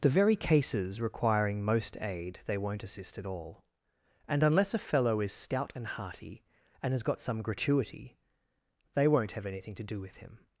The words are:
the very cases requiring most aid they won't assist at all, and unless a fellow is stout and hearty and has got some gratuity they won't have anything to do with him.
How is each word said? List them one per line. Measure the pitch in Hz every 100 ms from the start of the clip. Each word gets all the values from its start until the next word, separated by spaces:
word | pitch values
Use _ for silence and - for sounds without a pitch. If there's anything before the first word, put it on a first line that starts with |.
the | -
very | 151 202
cases | 220 - 156 - 113 92 104
requiring | 113 - 117 107 104 104
most | 101 113 - -
aid | 104 90 87 - -
they | 101
won't | 101 104
assist | 104 - 92 -
at |
all, | 95 92 80 - _ _ _ _ _ _ -
and | 143
unless | 151 160 202
a | 214
fellow | - 143 120 107
is | 101
stout | - - 127 -
and | 131
hearty | 113 - 95 - 90 101 _ _ _ _
and | 135
has | 131
got | 113 135
some | - 113
gratuity | 110 101 - 143 110 - 123 _ _ _ _ _ _ _ _
they | - 147
won't | 143 107
have | 113
anything | 98 95 110
to | 101
do | 104 107
with | 95 -
him. | 92 110 _ _